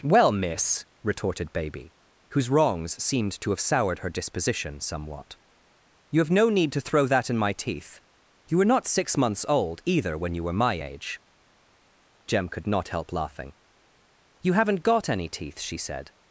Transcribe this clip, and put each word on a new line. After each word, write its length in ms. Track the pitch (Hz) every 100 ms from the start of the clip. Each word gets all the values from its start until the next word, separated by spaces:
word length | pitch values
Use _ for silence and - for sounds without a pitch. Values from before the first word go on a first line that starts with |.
"Well, 280 | 143 214 170
miss," 540 | 104 90 80 - - - _
retorted 500 | 107 - 98 85 82
Baby, 400 | 90 78 71 69 _ _ _ _
whose 200 | 143 120
wrongs 520 | 143 147 87 82 -
seemed 380 | - 135 104 -
to 100 | -
have 100 | 95
soured 400 | - 139 101 87
her 100 | 90
disposition 720 | 87 - 90 104 113 76 71
somewhat, 560 | - 78 76 73 - - _ _ _ _ _ _ _
"you 100 | 156
have 80 | 156
no 180 | 185 226
need 240 | 202 156
to 80 | 143
throw 260 | - 151 135
that 220 | 131 120
in 80 | 117
my 140 | 104
teeth; 480 | 98 - 76 - - _ _ _ _ -
you 80 | 170
were 160 | 196
not 160 | 247 -
six 300 | - 180 -
months 260 | 123 104 -
old, 340 | 147 87 85
either, 340 | - 180 92 78
when 160 | 87
you 100 | 85
were 100 | 85
my 260 | 90 120 90
age." 420 | 71 71 - - _ _ _ _ _ _ _ _ _ _ -
Jem 220 | 107 90
could 180 | - 101
not 220 | 101 -
help 220 | 87 80
laughing. 440 | 87 76 - 67 - _ _ _ _ _ _ _ _
"You 100 | 180
haven't 300 | 180 214 196
got 260 | 220 226 -
any 220 | 104 82
teeth," 300 | - 76 -
she 180 | - 82
said. 340 | - 69 67 _ _